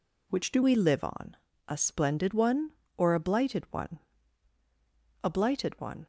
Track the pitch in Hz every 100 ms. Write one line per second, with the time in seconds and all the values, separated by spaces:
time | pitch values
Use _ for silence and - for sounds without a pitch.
0 | _ _ _ 185 - 262 262 233 170 143
1 | - - - - _ _ - 147 - -
2 | 143 151 185 214 226 269 311 _ _ -
3 | 175 170 165 214 269 180 - - - 160
4 | _ _ _ _ _ _ _ _ _ _
5 | _ _ 185 185 220 277 160 - 113 -